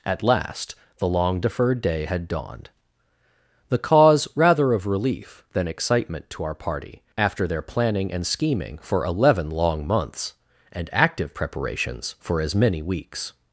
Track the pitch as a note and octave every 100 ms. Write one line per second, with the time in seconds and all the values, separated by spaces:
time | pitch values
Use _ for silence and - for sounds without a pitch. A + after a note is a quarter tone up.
0 | - F#2 A2 B2 - - - - _ _
1 | F#2 F2 F2+ F#2 G#2+ - B2 B2+ F#2 D#2+
2 | D#2 F2 E2+ D#2+ A1 A#1 - _ _ _
3 | _ _ _ _ _ _ _ B2 - D#3
4 | D#3 D3+ - - E3+ D3+ C3+ A2 G2 G2
5 | B2+ G2 - - _ F#2+ E2+ - - B2
6 | - D#2+ - - D#2 D#2 - D2 - -
7 | _ - G#2 - F2 E2 - A#2+ A#2 G2+
8 | F#2+ F2+ F2 - D#3 A#2+ A1 - - F#2
9 | D2 F2 C#3 G2 D#2 D#2+ E2+ D#2 D2 G#2+
10 | D2+ - - _ _ _ _ F2+ E2 G2
11 | D#3+ - E2 - D2+ - B1+ A1 - A#1+
12 | - - - E2 D#2 G2 A#2 E2 D#2+ F2+
13 | - - - _ _